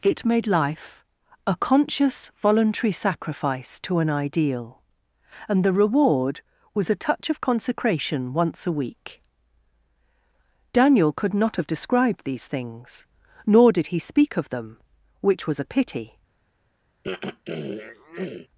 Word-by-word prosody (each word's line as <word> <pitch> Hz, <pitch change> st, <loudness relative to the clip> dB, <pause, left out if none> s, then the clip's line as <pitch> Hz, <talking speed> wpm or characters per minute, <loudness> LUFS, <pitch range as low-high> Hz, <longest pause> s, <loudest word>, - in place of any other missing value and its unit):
It 390 Hz, -9 st, +1 dB
made 230 Hz, 0 st, +2 dB
life 160 Hz, -5 st, -1 dB, 0.4 s
a -, -, +1 dB
conscious 275 Hz, 0 st, +1 dB
voluntary 215 Hz, +1 st, +2 dB
sacrifice 145 Hz, -8 st, -4 dB
to 180 Hz, -2 st, -1 dB
an 160 Hz, -1 st, +1 dB
ideal, 145 Hz, -4 st, -2 dB, 0.7 s
and 195 Hz, -3 st, +2 dB
the 195 Hz, -1 st, +3 dB
reward 205 Hz, -, +3 dB, 0.3 s
was 200 Hz, -5 st, -1 dB
a 215 Hz, -, +3 dB
touch 300 Hz, -, -2 dB
of 315 Hz, -, -1 dB
consecration 185 Hz, -, -1 dB
once 165 Hz, 0 st, -1 dB
a 180 Hz, -, 0 dB
week. 140 Hz, -7 st, -7 dB, 1.5 s
Daniel 245 Hz, -, +6 dB
could 205 Hz, +3 st, -2 dB
not 220 Hz, +1 st, +1 dB
have 170 Hz, -4 st, -2 dB
described 245 Hz, +8 st, +1 dB
these 130 Hz, -4 st, -6 dB
things, 120 Hz, -3 st, -9 dB, 0.4 s
nor 230 Hz, +2 st, +9 dB
did 170 Hz, -7 st, 0 dB
he 170 Hz, -, -3 dB
speak 290 Hz, -, +1 dB
of 165 Hz, -, -3 dB
them, 115 Hz, -3 st, -9 dB, 0.4 s
which 195 Hz, -1 st, +1 dB
was 150 Hz, -3 st, -2 dB
a 140 Hz, -, -4 dB
pity. 130 Hz, -, -3 dB
180 Hz, 125 wpm, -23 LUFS, 140-230 Hz, 1.5 s, nor